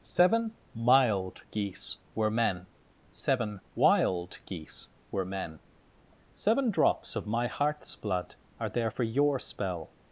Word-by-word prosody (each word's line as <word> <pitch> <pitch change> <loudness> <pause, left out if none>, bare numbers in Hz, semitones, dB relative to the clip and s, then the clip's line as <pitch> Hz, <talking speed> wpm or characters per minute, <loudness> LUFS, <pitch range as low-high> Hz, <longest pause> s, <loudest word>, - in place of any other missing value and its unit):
Seven 225 +5 +3 0.2
mild 115 -6 +3
geese 100 -3 0 0.2
were 110 -1 +2
men, 95 -5 0 0.4
seven 110 -7 0
wild 90 0 +3
geese 80 -5 -5 0.2
were 95 -1 -1
men, 90 -5 -5 0.7
Seven 230 +3 +2
drops - - +2
of - - -3
my 120 +3 +1
heart's 145 +4 -1
blood 90 -4 -3 0.2
are - - -2
there 115 -2 0
for 115 +3 -2
your 135 +4 +2
spell. 90 -5 -3
110 Hz, 125 wpm, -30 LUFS, 95-135 Hz, 0.7 s, Seven